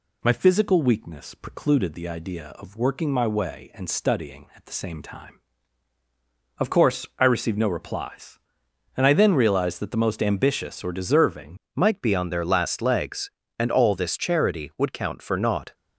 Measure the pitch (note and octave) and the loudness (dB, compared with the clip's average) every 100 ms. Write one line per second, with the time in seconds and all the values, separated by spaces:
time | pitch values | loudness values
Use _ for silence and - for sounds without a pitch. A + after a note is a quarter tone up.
0 | _ _ A#2+ A#2+ F#3 F#3 G#3+ F3+ B2+ A2 | _ _ 0 4 4 4 2 2 4 2
1 | - D2+ - - - - C#3+ C#3+ F2+ E2+ | -2 -14 -14 -16 -16 -6 0 2 0 -4
2 | E2+ E2+ E2 F2 D2+ - F#2 G#2 B2+ C3+ | -8 -6 -6 -8 -10 -14 -16 -4 -4 -2
3 | D#3 C3+ A#2 G#2 E2+ C#2 - - F2+ - | -2 0 0 0 -2 -6 -16 -10 -8 -2
4 | - A#2 D2 C#2 C#2+ - - - F2+ D#2+ | -2 -2 -4 -14 -20 -20 -14 -10 -8 -10
5 | - D#2+ - _ _ _ _ _ _ _ | -12 -16 -16 _ _ _ _ _ _ _
6 | _ _ _ _ _ _ B2+ F3 C#3+ - | _ _ _ _ _ _ 0 4 4 2
7 | - - C3 A#2 - G2+ A2 E2+ - E2+ | -14 2 2 4 0 0 0 -2 -4 -6
8 | C2 - - _ _ _ _ _ _ - | -6 -12 -20 _ _ _ _ _ _ 0
9 | C3+ D3+ G#3+ D#3 A2+ F#2+ F2+ - G#2 A2+ | 2 6 4 6 4 2 0 -4 -4 0
10 | A2+ G2+ G#2 G2 C3+ - D2 - F#2 F2+ | 0 0 0 2 0 0 -8 -8 -6 -6
11 | F#2 D3+ C3+ D#2+ D2 F2+ _ - F#3+ G3+ | 2 4 4 0 -16 -18 _ 0 0 2
12 | A#2 F#2+ F2+ F2 E2+ F#2 E2 - A#2+ A2+ | 0 0 0 -2 2 2 2 -2 0 2
13 | C#2+ - - _ _ - A#2 - A#2 F#2 | 0 -8 -12 _ _ -6 0 4 4 2
14 | F2+ - - E3+ A2 D#2+ D2 - C#3 - | -2 -4 -2 0 0 -2 -10 -4 -4 -2
15 | F2+ C#2+ - F#2 A2+ F2+ - _ _ | -6 -6 -4 0 0 -2 -6 _ _